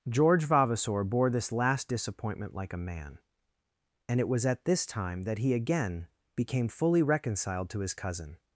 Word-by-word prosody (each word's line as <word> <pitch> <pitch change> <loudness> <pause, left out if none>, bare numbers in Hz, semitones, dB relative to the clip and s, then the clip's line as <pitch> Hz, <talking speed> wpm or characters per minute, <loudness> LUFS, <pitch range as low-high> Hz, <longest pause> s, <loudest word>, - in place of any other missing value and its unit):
George 155 +6 +5
Vavasor 115 -8 +3
bore 120 +6 +2
this 120 -2 -1
last 125 +3 +1
disappointment 105 -3 -5
like 95 -2 -8
a - - -6
man, 85 -5 -9 0.9
and 120 +1 +2
it 120 - +1
was 125 -1 +1
at 125 -1 0
this 180 0 +3
time 90 -5 -6
that 110 +2 -3
he 130 +4 +1
again 115 - -1 0.3
became 120 0 -1
fully 165 +9 +3
reconciled 100 - -1
to 105 - -6
his 95 -2 -3
cousin. 85 -4 -8
115 Hz, 170 wpm, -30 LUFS, 95-130 Hz, 0.9 s, George